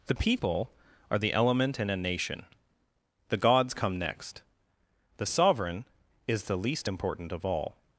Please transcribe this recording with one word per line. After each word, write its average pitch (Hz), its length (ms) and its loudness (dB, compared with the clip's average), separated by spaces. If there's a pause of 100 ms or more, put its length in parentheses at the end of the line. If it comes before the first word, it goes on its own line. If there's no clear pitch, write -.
"The 131 80 0
people 107 580 0 (380)
are 107 80 2
the 107 140 2
element 127 460 2
in 104 120 -2
a 95 60 0
nation; 90 480 -4 (840)
the 110 80 0
gods 127 380 4
come 95 240 -2
next; - 420 -8 (760)
the 104 100 -4
sovereign 113 580 2 (420)
is 110 180 -2
the 95 120 0
least 113 320 -2
important 85 460 -4
of 87 100 -8
all." 90 320 -2 (220)